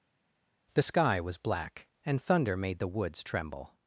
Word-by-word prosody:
The - - +7
sky 85 - +4
was 90 0 -6
black, - - -5 0.2
and 135 -2 0
thunder 140 - +3
made 95 -2 -4
the 95 - -1
woods 90 - -4
tremble. 80 -2 -6
95 Hz, 155 wpm, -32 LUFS, 90-135 Hz, 0.2 s, The